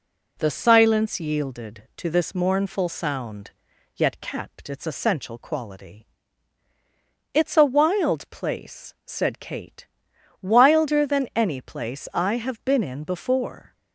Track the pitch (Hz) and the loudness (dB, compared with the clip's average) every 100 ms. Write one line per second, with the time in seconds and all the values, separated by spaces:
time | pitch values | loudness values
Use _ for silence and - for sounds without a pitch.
0 | _ _ _ _ 156 - 233 226 220 220 | _ _ _ _ -2 0 6 6 6 2
1 | 214 - 151 151 139 127 113 - - - | -2 -4 -2 -2 -2 -6 -12 -12 -20 -8
2 | 170 175 170 185 180 190 196 - 175 - | -2 0 0 -2 0 0 -2 -2 -4 -4
3 | 160 139 117 104 101 _ _ _ _ - | -4 -4 -6 -10 -14 _ _ _ _ -2
4 | 147 - - 262 - - - 139 160 - | -2 0 -10 -8 -8 -12 -12 -8 -8 -2
5 | 226 165 - 113 - 147 110 95 95 101 | -2 -2 -6 -14 -6 -6 -6 -12 -16 -18
6 | _ _ _ _ _ _ _ _ _ _ | _ _ _ _ _ _ _ _ _ _
7 | _ _ _ 302 320 330 294 269 311 415 | _ _ _ 0 2 4 4 4 2 2
8 | 285 156 - - 165 117 - - - _ | 0 -2 -6 -6 -4 -4 -8 -20 -20 _
9 | - - 156 117 - 131 87 - - _ | -16 -4 -4 -4 -10 -10 -10 -20 -20 _
10 | _ _ _ _ 185 226 269 320 311 294 | _ _ _ _ 2 6 8 6 4 2
11 | 285 277 269 - 208 131 - 147 117 135 | 2 0 0 0 0 -2 -8 -6 -6 -6
12 | - 180 185 233 226 233 - 277 151 131 | -6 -2 -2 -2 -4 -4 0 0 0 -4
13 | 151 180 - 262 190 - - _ _ | -4 -4 0 0 0 -10 -20 _ _